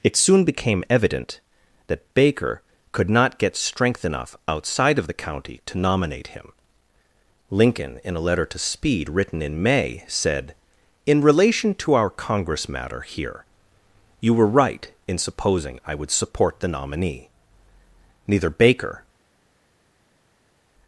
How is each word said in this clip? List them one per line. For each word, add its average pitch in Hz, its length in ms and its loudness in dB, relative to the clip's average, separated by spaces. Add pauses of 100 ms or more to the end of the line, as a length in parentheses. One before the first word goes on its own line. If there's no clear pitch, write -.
It 113 120 2
soon 190 280 6
became 120 460 0
evident 101 520 0 (460)
that - 260 -6
Baker 127 480 2 (300)
could - 180 0
not 120 280 2
get 98 180 -2
strength - 480 -2
enough 67 320 -6 (120)
outside 127 500 0
of 90 120 -4
the - 60 -8
county 69 540 -12
to - 100 -8
nominate 90 500 0
him. - 260 -20 (1000)
Lincoln 98 540 2
in 90 100 -6
a 80 60 -4
letter 87 240 0
to - 140 -14
Speed, 90 500 -2
written 85 320 -4
in 76 200 -4
May, 98 460 -2
said: 71 480 -4 (500)
"In 147 160 4
relation 185 540 4
to 147 200 0
our 110 140 2
Congress 87 600 -4
matter 62 320 -8
here, - 440 -10 (760)
you 113 120 4
were 113 140 6
right 123 420 2 (160)
in 92 120 -4
supposing 78 680 -2
I 76 100 -6
would 76 160 -8
support - 500 0
the 92 80 -2
nominee. 71 600 -6 (960)
Neither 95 260 0
Baker - 520 2 (1800)